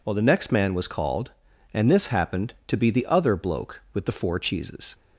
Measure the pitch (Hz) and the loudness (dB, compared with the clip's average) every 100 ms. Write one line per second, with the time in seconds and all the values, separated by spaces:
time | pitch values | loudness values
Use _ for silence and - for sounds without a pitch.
0 | - 104 113 180 - 110 98 90 - - | -2 2 4 2 2 2 2 0 -4 -4
1 | 73 69 123 _ _ _ _ 110 113 196 | -4 -4 -6 _ _ _ _ 2 4 4
2 | - 98 85 92 107 - - 101 117 117 | 2 0 0 -2 -4 -8 -4 2 2 2
3 | - 175 156 95 95 73 - - _ 104 | 2 2 2 0 -2 -4 -6 -14 _ -4
4 | - - 95 90 - 90 - - - - | -4 -4 -2 -2 -2 -4 -6 -10 -12 -12
5 | _ | _